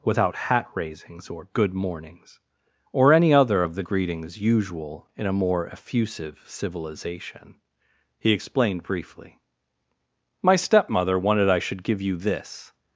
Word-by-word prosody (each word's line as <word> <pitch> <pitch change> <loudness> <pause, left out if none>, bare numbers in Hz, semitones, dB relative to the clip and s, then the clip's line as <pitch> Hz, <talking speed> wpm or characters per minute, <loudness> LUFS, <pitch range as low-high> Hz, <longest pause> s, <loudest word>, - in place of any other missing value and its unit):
Without - - +1
hat - - 0
raisings, 85 +2 -9
or 85 +3 -11
good 105 -5 +1
mornings 85 -3 -8 0.5
or 135 +3 +7
any 160 -1 +6
other 115 -10 +5
of 85 -1 -2
the 100 - -4
greetings 85 -2 -4
usual 95 -9 -2
in 105 - -5
a 95 - -1
more 90 -3 0
effusive 110 - -5
civilization, 85 +1 -9 0.6
he 110 - +1
explained 105 -3 0
briefly: 90 -4 -9 1.0
"My 185 +1 +7
stepmother 95 - +3
wanted 100 +1 +2
I 90 -2 +4
should 95 0 -5
give 100 -2 -2
you 95 -2 -2
this. 100 +5 -6
95 Hz, 135 wpm, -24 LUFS, 85-110 Hz, 1.0 s, or